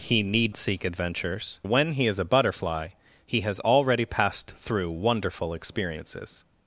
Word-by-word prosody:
He 115 -3 +3
need 105 +1 +2
seek 95 -3 -2
adventures, 90 +2 -4
when 130 +11 +3
he 135 -5 +2
is 100 -2 0
a 95 - 0
butterfly 80 -1 +1 0.4
he - - 0
has - - -3
already 130 -4 +4
passed - - -1
through 90 -7 -3
wonderful 100 -3 -1
experiences. 85 - -7
100 Hz, 145 wpm, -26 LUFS, 85-120 Hz, 0.4 s, already